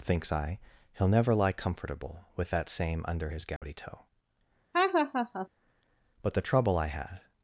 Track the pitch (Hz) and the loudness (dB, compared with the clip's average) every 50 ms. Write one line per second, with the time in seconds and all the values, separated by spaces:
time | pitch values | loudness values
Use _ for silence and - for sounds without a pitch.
0 | - - 90 82 - - 85 76 73 76 90 - - - - _ _ _ _ - | 2 2 0 0 2 0 -2 -2 -2 -4 -6 -8 -12 -20 -20 _ _ _ _ 2
1 | 98 95 104 113 117 123 113 107 98 95 92 - - 92 90 - - - 71 73 | 4 6 6 6 6 4 4 4 4 2 2 0 -4 -4 -4 -4 -6 -8 -8 -8
2 | - - 80 85 - _ _ - 87 - - 85 80 - - - 87 82 82 82 | -10 -12 -12 -14 -18 _ _ -6 -4 -2 -2 -2 0 0 -2 0 0 -2 -2 -2
3 | - - 85 82 80 76 76 78 - - 78 - - 73 73 - - - - - | -4 -4 -4 -4 -4 -4 -4 -6 -6 -8 -8 -10 -10 -12 -12 -12 -14 -14 -16 -18
4 | _ _ _ _ _ _ _ _ _ _ _ _ _ _ _ 349 370 381 370 330 | _ _ _ _ _ _ _ _ _ _ _ _ _ _ _ 2 2 4 4 2
5 | 294 277 - 254 233 - - 185 190 - _ _ _ _ _ _ _ _ _ _ | 2 2 0 -4 -4 -2 -6 -8 -8 -8 _ _ _ _ _ _ _ _ _ _
6 | _ _ _ _ - 87 - 98 - - - 131 123 107 92 85 78 76 71 73 | _ _ _ _ -4 -2 -2 -2 0 2 2 4 4 4 2 2 0 -2 -4 -8
7 | - - 92 - _ _ _ _ | -8 -10 -12 -16 _ _ _ _